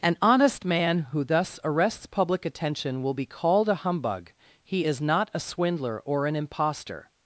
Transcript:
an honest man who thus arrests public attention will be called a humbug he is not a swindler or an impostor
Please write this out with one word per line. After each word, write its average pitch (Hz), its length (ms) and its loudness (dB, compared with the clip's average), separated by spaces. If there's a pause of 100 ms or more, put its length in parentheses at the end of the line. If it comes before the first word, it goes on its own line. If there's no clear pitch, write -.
an 170 160 2
honest 254 460 4
man 170 340 2 (120)
who 143 120 0
thus 160 400 0
arrests 160 440 0
public 180 360 0
attention 147 600 -4
will 135 100 -2
be 131 140 -4
called 202 420 2
a 202 60 2
humbug 120 560 -4 (320)
he 185 200 -2
is 151 160 0
not 156 320 2
a 170 80 -4
swindler 151 600 -2
or 143 260 -2
an 151 100 0
impostor 151 760 -4 (140)